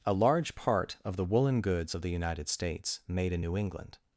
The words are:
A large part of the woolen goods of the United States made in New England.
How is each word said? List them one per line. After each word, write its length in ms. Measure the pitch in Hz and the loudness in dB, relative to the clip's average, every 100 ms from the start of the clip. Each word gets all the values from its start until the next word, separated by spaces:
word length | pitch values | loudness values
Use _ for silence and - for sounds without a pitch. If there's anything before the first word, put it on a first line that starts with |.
A 100 | - | 2
large 420 | 98 117 165 160 | 4 4 4 0
part 420 | - - 104 87 - | -2 2 2 0 -6
of 100 | - | -6
the 80 | 92 | -2
woolen 380 | 92 113 135 123 | 2 4 4 2
goods 340 | 98 87 82 | 2 0 -2
of 80 | 87 | -4
the 80 | 90 | -2
United 380 | 87 85 78 - | -2 -2 -4 -6
States 540 | - 87 80 - - - | -4 -4 -4 -8 -8 -4
made 280 | 90 90 | -2 0
in 80 | 87 | 0
New 160 | 85 92 | -2 -2
England. 420 | 101 80 - - _ | -2 -6 -14 -20 _